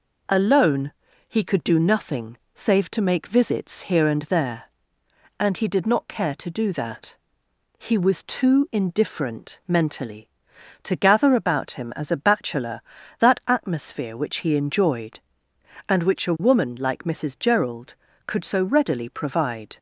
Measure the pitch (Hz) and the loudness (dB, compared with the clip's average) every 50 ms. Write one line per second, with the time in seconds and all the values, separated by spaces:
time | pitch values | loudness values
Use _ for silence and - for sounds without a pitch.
0 | _ _ _ _ _ - 196 190 196 208 269 294 220 165 139 139 135 143 _ _ | _ _ _ _ _ 0 0 2 4 4 4 4 4 4 2 0 -4 -6 _ _
1 | _ _ _ _ _ _ - 226 185 - 175 160 - - 170 160 165 180 214 208 | _ _ _ _ _ _ -2 -2 0 0 -2 0 2 2 2 4 4 2 2 0
2 | - - 156 123 113 110 120 _ _ _ _ - - - 196 196 190 - - 226 | -2 -6 -6 -6 -6 -10 -16 _ _ _ _ -4 0 2 2 2 2 0 -4 -2
3 | 202 185 180 170 - - 202 240 240 - 131 - - - - - - - 185 165 | 0 0 0 -2 -2 2 2 2 2 2 -2 -4 -4 -10 -14 -14 -6 0 2 2
4 | 156 151 151 151 143 - 190 170 143 127 117 117 - _ _ _ _ _ _ _ | 4 4 2 0 -2 0 0 0 0 0 -4 -8 -14 _ _ _ _ _ _ _
5 | _ _ _ _ _ _ _ _ 208 202 185 - 226 190 196 190 175 220 240 - | _ _ _ _ _ _ _ _ -2 -2 0 0 -2 0 0 0 0 0 -2 -2
6 | _ - - - 202 151 - - - 175 165 220 220 208 175 - 120 117 110 - | _ -8 -6 -4 -2 -2 -4 -4 -8 -6 -4 -2 -2 -2 -2 -4 -6 -6 -8 -12
7 | - - - _ _ _ _ _ _ _ _ _ _ _ _ _ - - 233 202 | -14 -20 -20 _ _ _ _ _ _ _ _ _ _ _ _ _ -4 -2 0 2
8 | 175 190 185 - - - - - - 254 262 277 285 - - 208 190 180 - 208 | 2 2 0 0 -4 -8 -4 0 2 4 4 4 2 2 0 -2 -2 0 2 0
9 | 220 - - - 147 120 117 - - - - _ _ - 175 170 160 151 - - | 0 0 0 -4 -4 -4 -4 -8 -14 -18 -20 _ _ 0 2 2 2 0 -2 -6
10 | 135 113 104 107 110 _ _ _ _ _ _ - - - - _ _ - 190 - | -10 -10 -10 -14 -18 _ _ _ _ _ _ -20 -20 -20 -20 _ _ -6 -4 2
11 | - 190 208 220 - 277 262 226 - 185 156 135 - - - - 120 117 - - | 4 4 6 6 6 4 4 4 2 0 0 0 -2 -6 -8 -8 -8 -8 -6 -8
12 | 147 - 170 143 _ 202 208 - - - - 139 120 117 113 107 _ _ - - | -4 -4 -4 0 _ 2 2 2 -2 -4 -4 -4 -4 -4 -8 -10 _ _ -20 -20
13 | - - - _ 226 240 254 - _ - 254 - _ - 170 147 - - - - | -20 -20 -2 _ 4 4 4 4 _ -2 -2 -2 _ -4 -4 -4 -6 -8 -8 -8
14 | 127 113 113 117 151 - - - - 165 151 147 143 143 - 202 196 165 127 117 | -8 -8 -6 -6 -6 -6 -6 -4 0 0 0 0 0 0 0 2 2 2 0 -2
15 | 110 113 - - _ _ _ _ _ _ _ _ _ _ - - - - 196 180 | -8 -12 -16 -20 _ _ _ _ _ _ _ _ _ _ -20 -20 -2 0 0 2
16 | 165 185 190 - - 175 170 156 170 247 262 226 147 120 120 123 131 131 131 - | 2 0 0 0 -2 -4 -2 2 2 4 4 4 2 -2 -6 -4 -4 -4 -4 -4
17 | - 170 156 - - 147 - _ - 240 240 208 143 123 117 117 123 - - _ | -4 -6 -4 -4 -6 -6 -6 _ 0 0 2 2 0 -2 -4 -10 -14 -18 -20 _
18 | _ _ _ _ _ - - 175 - - - 190 185 190 254 302 294 - 135 120 | _ _ _ _ _ -6 -6 -4 -4 -2 -2 -2 0 2 2 2 2 2 -2 -4
19 | 120 120 _ - - 139 - 170 151 127 117 110 107 _ - _ | -4 -8 _ -6 -6 -2 -2 -2 -2 -2 -4 -8 -12 _ -18 _